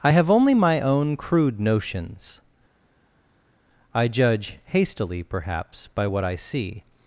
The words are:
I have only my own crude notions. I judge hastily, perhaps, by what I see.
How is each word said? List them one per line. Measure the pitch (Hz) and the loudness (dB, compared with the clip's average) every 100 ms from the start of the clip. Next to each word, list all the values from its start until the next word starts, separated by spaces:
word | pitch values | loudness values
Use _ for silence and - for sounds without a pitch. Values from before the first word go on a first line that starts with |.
I | 147 | 4
have | 160 165 | 4 4
only | 220 269 | 4 4
my | 247 180 156 | 4 4 2
own | 131 139 147 147 | 2 2 0 -4
crude | - 170 143 104 | 0 2 2 0
notions. | 107 107 - 95 85 - - - _ _ _ _ _ _ _ _ _ _ _ _ _ _ _ | 0 0 -2 -8 -10 -12 -16 -16 _ _ _ _ _ _ _ _ _ _ _ _ _ _ _
I | 113 120 | -2 0
judge | 117 120 110 101 - - | 2 2 2 -4 -16 -4
hastily, | 185 196 - 92 87 | 0 0 -2 -4 -4
perhaps, | 85 92 85 82 - - - | -6 -6 -4 -6 -6 -14 -10
by | - | -4
what | 101 98 | -2 -2
I | 92 | -2
see. | 90 - 143 95 110 _ _ | -4 -6 -6 -6 -12 _ _